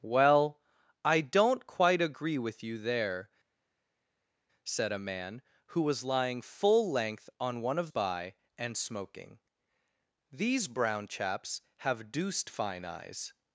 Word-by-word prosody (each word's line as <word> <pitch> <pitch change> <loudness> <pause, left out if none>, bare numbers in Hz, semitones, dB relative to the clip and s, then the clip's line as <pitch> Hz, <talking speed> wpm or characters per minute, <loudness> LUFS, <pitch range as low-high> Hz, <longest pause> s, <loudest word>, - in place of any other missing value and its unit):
"Well, 145 +5 +6 0.5
I 160 +1 +6
don't 205 - +4
quite 180 -1 +5
agree 155 -1 -1
with 115 -3 -5
you 115 0 -6
there," 110 -4 -1 1.3
said 105 - -1
a 100 - -3
man 95 +3 -7 0.3
who 170 - -1
was 145 -5 0
lying 130 -2 0
full 210 - +4
length 110 -1 -2
on 125 -2 -3
one 130 +7 -1
of 170 -3 -3
by 90 - -3 0.2
and 120 -2 -5
smoking. 100 -3 -7 0.9
"These 235 - 0
brown 110 -4 -1
chaps - - -4 0.2
have 115 -5 -3
deuced 185 - -1
fine 90 -3 -5
eyes. 85 0 -9
125 Hz, 130 wpm, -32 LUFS, 110-155 Hz, 1.3 s, Well